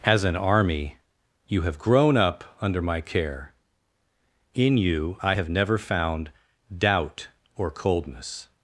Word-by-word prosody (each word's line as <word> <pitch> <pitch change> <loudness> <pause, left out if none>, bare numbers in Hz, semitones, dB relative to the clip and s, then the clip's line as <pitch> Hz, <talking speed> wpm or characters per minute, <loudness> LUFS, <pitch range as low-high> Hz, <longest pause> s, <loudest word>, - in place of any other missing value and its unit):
As 110 -1 +5
an 90 -3 +1
army 90 -6 +1 0.5
you 100 -3 -1
have 80 -3 -3
grown 130 - +5
up 90 -7 +2 0.2
under 95 -3 -1
my 85 -1 -2
care. 75 -4 -5 1.0
In 130 +1 +4
you 90 -4 0
I 95 0 +2
have 95 -4 -1
never 100 +5 +2
found 80 -6 -3 0.5
doubt - - +1 0.3
or - - -4
coldness. 75 -11 -4
90 Hz, 130 wpm, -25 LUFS, 80-100 Hz, 1.0 s, As